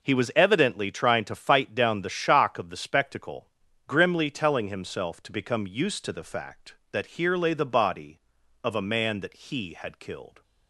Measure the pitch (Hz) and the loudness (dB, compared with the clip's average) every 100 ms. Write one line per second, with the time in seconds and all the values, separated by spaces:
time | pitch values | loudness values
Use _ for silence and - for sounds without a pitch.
0 | - 131 123 147 196 202 131 92 101 - | 2 2 4 4 6 6 4 2 -6 0
1 | 127 117 104 107 - 139 - 110 117 104 | 4 4 0 -8 2 2 2 0 0 0
2 | 92 - - 147 110 - 90 90 - 143 | -4 -4 4 4 4 -2 -12 -12 -2 -2
3 | 127 - - 69 _ _ _ _ - 135 | -2 -10 -10 -12 _ _ _ _ -2 2
4 | 180 170 147 - 156 135 101 98 90 110 | 4 2 -2 0 0 0 -2 -8 -6 -6
5 | 87 - - 104 - 117 98 107 196 - | -6 -8 -10 -10 -4 -4 -4 -4 -4 -4
6 | - 87 78 92 69 - - - _ 107 | -8 -10 -10 -10 -10 -16 -20 -20 _ -6
7 | - - 175 180 165 151 135 120 101 80 | -6 -4 -2 0 0 0 0 2 2 0
8 | 73 78 _ _ _ _ 120 107 98 113 | -12 -20 _ _ _ _ -4 -2 -2 -2
9 | 113 104 92 - - 139 92 76 82 - | -2 -4 -8 -14 -10 -8 -8 -12 -16 -14
10 | - 78 60 _ _ _ | -14 -14 -14 _ _ _